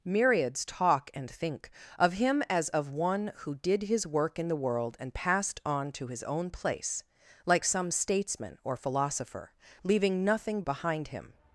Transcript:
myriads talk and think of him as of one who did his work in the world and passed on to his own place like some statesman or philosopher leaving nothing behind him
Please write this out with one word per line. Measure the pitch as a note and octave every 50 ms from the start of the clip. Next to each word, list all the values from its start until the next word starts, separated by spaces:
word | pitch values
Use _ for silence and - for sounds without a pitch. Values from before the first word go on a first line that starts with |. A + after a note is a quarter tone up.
| _
myriads | F3+ F#3+ G#3+ A#3+ C4 A#3+ F3+ C3+ A#2+ C3+ - -
talk | - - - F#3 F3+ D3+ C3+ - - -
and | D3 C3+ B2
think | - - - E3 C#3 - - - - - - - - -
of | F3 F3 F3+
him | F#3+ A#3+ C4 C#4 D4 - -
as | F#3+ E3+ D3+ -
of | - D#3 D3 C#3 C#3
one | D3 E3+ F3+ F#3+ G3+ G#3 G#3+ -
who | - - D3+ C#3+
did | C3+ - F3 G3 G#3 G#3
his | G3 A3+ A3 -
work | E3 D3 D3 D3+ D#3+ _ -
in | E3
the | E3+ E3
world | D3 C3+ B2+ A#2+ A#2+ A#2 A#2 A#2 -
and | B2+ C3 -
passed | - - F3+ F3+ G3 G3 - - - _
on | D3 D3 C#3 C#3 C#3+ C#3+
to | - C3+
his | A#2+ B2 A2+ -
own | - C#3+ D#3+ F3 F3+
place | - - - E3+ A2 - - - - - - _ _ _ _ - - - _
like | - F3+ E3+ -
some | - - - G#3+ F3
statesman | - - - - G3 G3 G3 - - - A#2 F2+ C#2 - _
or | C3 B2+
philosopher | - - C3+ C3 C#3 C#3 C#3+ C3 - B2 - - F#2 D#2+ - _ _ - - - - -
leaving | F3+ G#3 G#3+ G3 G3 F#3+ F#3 F#3
nothing | G3+ A3 A3 - A3+ G#3+ G#3
behind | F3 C#3 C#3 - - E3+ D#3+ D#3 D3 -
him | C3+ G2 C2 - - _ _ _